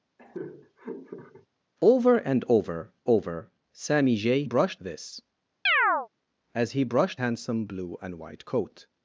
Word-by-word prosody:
Over 245 -1 +6
and 135 - -1
over 85 -9 0
over 85 -2 0 0.2
Sammy 135 -6 +1
Jay 125 +7 +1
brushed 140 +8 -1
this, - - -12 1.3
as 120 +1 -2
he 135 0 +1
brushed 125 +5 0
handsome 120 -2 -4
blue 95 -4 -10
and 90 -3 -11
white 80 -1 -16
coat. - - -6
120 Hz, 105 wpm, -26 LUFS, 95-135 Hz, 1.3 s, Over